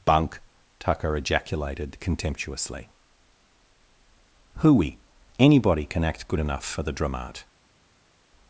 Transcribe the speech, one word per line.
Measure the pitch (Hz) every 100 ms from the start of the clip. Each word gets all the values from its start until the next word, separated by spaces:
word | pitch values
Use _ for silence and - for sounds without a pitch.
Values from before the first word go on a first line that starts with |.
"Bunk!" | - 78 80 - - _ _ _
Tucker | - 80 80
ejaculated | 76 67 80 - 82 71 69 73 -
contemptuously. | - 82 78 71 - 67 - 67 - _ _ _ _ _ _ _ _ _ _ _ _ _ _ _ _ -
"Hooey! | 156 127 73 - _ _ _ -
Anybody | 139 147 107 80
can | 73 82
act | 80 - -
good | 80
enough | 76 69
for | - -
the | 78
Dramat. | 71 76 64 62 - - _ _ _ _ _ _ _ _ _